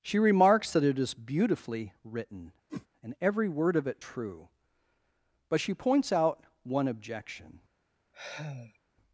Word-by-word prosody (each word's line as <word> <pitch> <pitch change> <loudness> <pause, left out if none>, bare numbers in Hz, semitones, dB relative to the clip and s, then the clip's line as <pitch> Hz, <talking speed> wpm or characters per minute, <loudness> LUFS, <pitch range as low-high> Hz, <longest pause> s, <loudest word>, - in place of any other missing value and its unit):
She 205 - -2
remarks 205 0 +6
that 165 -3 +3
it 140 -1 +3
is 130 -4 -1
beautifully 115 - -3
written, 110 -7 -11 0.5
and 120 +3 -12
every 205 +4 +1
word 170 +1 0
of 155 -4 +1
it 130 - -6
true. 95 -9 -11 1.0
But 160 -1 +1
she 200 - -3
points 265 +2 +1
out 160 -4 +1 0.2
one 135 +2 -1
objection. 110 -2 -10
140 Hz, 125 wpm, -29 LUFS, 115-190 Hz, 1.0 s, remarks